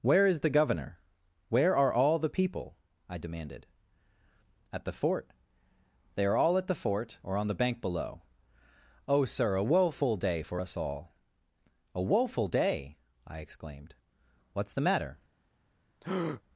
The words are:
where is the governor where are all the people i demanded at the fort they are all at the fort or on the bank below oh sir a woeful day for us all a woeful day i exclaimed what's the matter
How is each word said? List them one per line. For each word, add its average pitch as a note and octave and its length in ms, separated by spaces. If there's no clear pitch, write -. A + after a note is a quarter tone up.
where E3+ 240
is F3+ 140
the D#3+ 100
governor B2 500
where C#3+ 280
are C#3 160
all C#3+ 240
the D3 120
people F3+ 460
i F2+ 120
demanded D#2+ 480
at F#2+ 120
the F2+ 60
fort D#3+ 400
they G2+ 100
are G2+ 100
all D#3+ 220
at F#3 100
the F#3 80
fort G#2 460
or F#2+ 160
on G#2 100
the G#2 80
bank A#2+ 260
below E2+ 420
oh C#3+ 180
sir A2+ 300
a G2 80
woeful C#3+ 540
day F2 240
for F2+ 220
us F2+ 180
all D2+ 320
a F#2 60
woeful C#3 460
day F#2+ 520
i D#2+ 120
exclaimed D2+ 560
what's G#2 200
the C#3 80
matter C#3+ 380